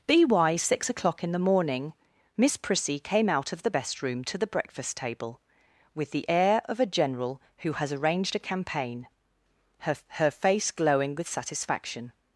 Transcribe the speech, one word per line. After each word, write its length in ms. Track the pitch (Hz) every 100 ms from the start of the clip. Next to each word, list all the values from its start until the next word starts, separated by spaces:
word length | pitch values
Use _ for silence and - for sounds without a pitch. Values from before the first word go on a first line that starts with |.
| -
BY 480 | 320 320 202 160
six 340 | 170 - - -
o'clock 340 | - 180 -
in 80 | 170
the 140 | 175
morning, 480 | 185 190 160 127 147 - _ _ _
Miss 220 | - 269 -
Prissy 400 | - 190 - 143
came 320 | - 214 214
out 240 | 147 139
of 80 | 170
the 100 | 226
best 320 | 147 - -
room 220 | 131 123
to 140 | 127 185
the 80 | 208
breakfast 500 | - - - 127 -
table, 440 | 120 117 117 117 _ _ _ _ _
with 200 | 156 143
the 120 | - -
air 320 | 170 190 220 -
of 120 | 220
a 80 | 233
general 540 | 175 143 123 123 135 _ _
who 140 | 165
has 180 | 147 143
arranged 440 | 143 156 175 190
a 120 | - -
campaign, 600 | 190 185 151 123 120 123 _ _ _ _ _ _ _
her 180 | - 147 _
her 220 | - 156
face 400 | - 190 208 -
glowing 440 | - 151 139 139
with 120 | 143 175
satisfaction. 840 | - 117 147 - 135 - 120 120 _ _